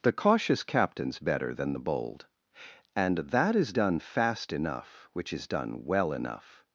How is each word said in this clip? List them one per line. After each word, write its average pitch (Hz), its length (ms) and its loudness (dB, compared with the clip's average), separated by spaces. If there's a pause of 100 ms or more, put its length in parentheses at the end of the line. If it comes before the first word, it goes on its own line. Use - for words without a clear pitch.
The 123 80 6
cautious 208 520 4
captain's - 560 0
better 67 340 0
than 69 220 -2
the 67 60 -2
bold. 62 480 -4 (680)
And 92 220 4
"That 123 400 2
is 135 160 0
done 92 300 2
fast 117 520 -2
enough, 76 600 -4
which - 180 -6
is 71 160 -8
done 62 380 -4
well 87 260 2
enough." 60 520 -8 (100)